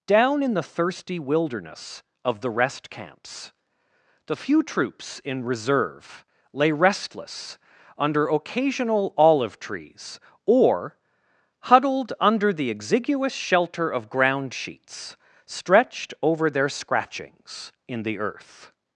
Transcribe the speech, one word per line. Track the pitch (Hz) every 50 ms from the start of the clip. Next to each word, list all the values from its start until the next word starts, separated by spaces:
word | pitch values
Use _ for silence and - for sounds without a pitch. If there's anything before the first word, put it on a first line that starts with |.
| _
Down | - 202 214 240 269 294 294 277
in | 254 226
the | 175 147
thirsty | - _ - 170 180 175 - - - 180 175
wilderness | 147 127 147 165 165 151 123 104 85 80 78 - - - - - _ _ _ _ _
of | 127 117 101
the | 117 127
rest | 107 117 123 135 - - - -
camps | - - 104 78 - _ - - - - - - _ _ _ _ _ _ _ _ _ _ _ _ _ _ _
the | - 156
few | - - - 294 311 294
troops | - - 196 139 98 - - - - - - _
in | 143 131 131 120
reserve | 120 123 113 107 123 139 135 110 80 69 73 - - - - _ _ _ _ _ _ -
lay | 135 147 160
restless | 151 147 175 190 202 - - - - 101 - - - - - - - _ _ _ _ _ - - -
under | - 139 151 147 151 147
occasional | 135 151 147 _ - - 233 269 277 240 - 254 226 220 208 196 190 _
olive | - 151 160 160 143 120 104 - _
trees, | - - 107 87 78 73 _ - - - - - _ - _ _ _
or | - 233 262 214 127 101 87 101 147 _ _ _ _ _ _ _ _ _ _ _ _ _ _
huddled | - - 247 262 254 277 262 269 254 208 - -
under | 180 208 226 214 202 208 190
the | 151 143 120
exiguous | 107 104 104 104 185 247 240 - 285 269 269 269 -
shelter | - - - 190 175 175 165 - - 165 147
of | 104 123 110 110
ground | - 131 131 131 135 139 139 127 -
sheets | - - - 76 _ _ - - - - - - _ _ _ _ _ _
stretched | - - - - - 185 185 - - - - - - - _ -
over | 151 165 156 160 156
their | 143 143 139 143
scratchings | - - - - 131 113 - - - - 80 69 _ _ _ - - - - - _ _ _
in | - 127 113 107
the | 110 110 92
earth. | 107 98 - - - - - - - - _ _ _ _ _